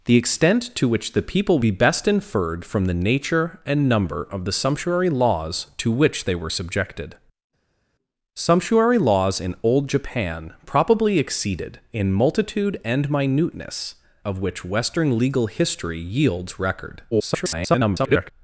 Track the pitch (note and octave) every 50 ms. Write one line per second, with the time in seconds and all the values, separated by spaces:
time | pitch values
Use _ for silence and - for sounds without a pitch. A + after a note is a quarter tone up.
0 | _ - A#2+ A#2+ A#2+ - - - D#3+ E3 G#3 A#3+ A#3 - - - C#3+ B2 A2+ G#2+
1 | - - - G#2+ G2 - - F#3 G3+ - F3+ C#3 A#2 A2+ F#2+ - A#2+ C3 D#3+ -
2 | - A3 G3+ G3+ G3+ - - G#2+ F2 E2 E2 E2+ F#2 - - G#2 F#2+ F#2 F2+ F2
3 | F2+ G#2 B2+ C#3 - - E3 E3 D#3+ E3 - - _ - C#3+ D3 C#3+ C3 A#2+ G#2+
4 | G2 D#2+ D#2+ D#2+ D#2 - - G2 F2+ F#2+ F2+ - - C3+ D3+ - - F3 F3 F3+
5 | F#3 F3+ D3 B2+ B2 A#2+ G2 D#2+ D#2+ D#2+ E2+ - - _ _ - - A#2 A2+ B2+
6 | D#3 C#3 - - - G2 F2+ E2+ E2 D#2 - - F#2 E2+ - G2 F#2 - - -
7 | D#2 - - - _ _ _ _ _ _ _ _ _ _ _ _ _ _ _ _
8 | _ _ _ _ _ _ _ - - - E3+ F3+ - - A3+ A3 A3+ A#3+ B3 A#3
9 | D#3+ A#2 G2+ F#2+ F#2+ G2 F#2+ - F2+ F#2 F2+ - - A2+ B2+ C#3+ D3 C3 - C3+
10 | - - - B2 G2+ E2+ D#2+ E2 D#2+ D#2+ - _ - - - C#3 E3 - A3+ G#3+
11 | A3 G#3+ G3+ D#3+ C3 - - - - G#2+ F#2 D#2 - - - - _ _ - A2+
12 | G2 G2 F#2+ G2 A#2 D3+ - A3 G#3 - - G#3 G3+ G3+ F#3 - - A2+ A#2+ C#3
13 | C#3+ C#3 D3+ C#3+ C#3 C3+ C3 C#3+ F3 - - F2 - - - - - - - _
14 | _ _ _ _ _ G#2 F#2+ F#2+ G2 F2+ - - - F2+ F#2+ A2 A#2+ - - E3+
15 | D#3+ D3 A#2+ A2+ B2 C3+ C3+ C3 A#2 G#2 - - G#2+ - - - - E2+ E2 E2
16 | E2 F2 G2+ C3+ D#3 B2 F2 F2+ F#2 F#2 - - F#2+ F#2+ - - - - - -
17 | - - A2+ G#2+ - - - - - - - - - - E3+ - A#2 G#2+ F#2+ -
18 | C3+ - - - - - _ -